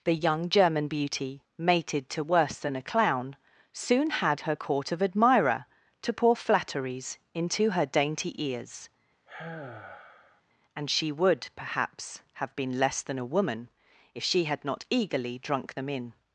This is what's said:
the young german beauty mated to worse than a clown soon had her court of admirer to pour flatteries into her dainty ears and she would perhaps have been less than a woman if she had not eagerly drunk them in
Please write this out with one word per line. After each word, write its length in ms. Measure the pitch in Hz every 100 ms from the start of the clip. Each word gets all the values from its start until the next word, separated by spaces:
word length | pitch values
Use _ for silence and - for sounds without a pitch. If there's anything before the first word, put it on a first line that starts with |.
the 120 | -
young 340 | 165 165 156 170
german 380 | 202 175 156 151
beauty 560 | 151 143 - 135 139 _ -
mated 520 | 170 175 - 151 131
to 140 | -
worse 340 | 151 175 143 -
than 180 | 147
a 60 | 131
clown 540 | - 226 202 135 127 135 _ _ _
soon 380 | - - 247 311
had 320 | - 175 147
her 140 | -
court 360 | 151 - 139 139
of 100 | 165
admirer 640 | 190 190 233 254 143 117 - _ _ _
to 100 | -
pour 240 | 226 233
flatteries 840 | 233 - 196 - 143 131 127 127 - _
into 360 | 170 170 - 220
her 140 | 180
dainty 480 | 139 151 147 156 180 -
ears 460 | 147 123 117 - - _ _ _ _ - 165 160 135 113 104 - - - _ _ _ _ _
and 160 | - 147
she 220 | - 156
would 360 | 143 185 151 -
perhaps 680 | - 123 139 120 - - - _
have 200 | - 135
been 240 | - 131 127
less 240 | 135 -
than 160 | - 131
a 60 |
woman 440 | 123 175 180 113 123 _ _ _ _
if 80 | 120
she 200 | - 185
had 200 | 156 143
not 200 | 143 131 -
eagerly 480 | 254 202 139 123 123
drunk 380 | - 135 -
them 160 | - 135
in 240 | 135 120 - _